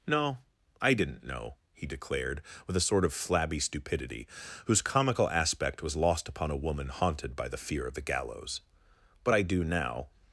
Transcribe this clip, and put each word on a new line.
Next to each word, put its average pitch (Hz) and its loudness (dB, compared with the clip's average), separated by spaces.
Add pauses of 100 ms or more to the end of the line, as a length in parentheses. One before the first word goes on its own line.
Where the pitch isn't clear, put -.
"No; 147 2 (420)
I 131 6
didn't 82 0
know," 60 -8 (180)
he - -8
declared, 67 -4 (260)
with 90 -2
a 90 4
sort 98 4
of 82 0
flabby 80 0
stupidity, 65 -6 (380)
whose 110 4
comical 131 4
aspect 78 0
was 76 -2
lost 85 2
upon - -4
a 73 0
woman 71 -4
haunted 71 -2
by 62 -6
the 64 -6
fear 69 -4
of 62 -6
the 71 -8
gallows, 64 -6 (640)
"but 120 4
I 107 6
do 90 2
now. 67 -2 (260)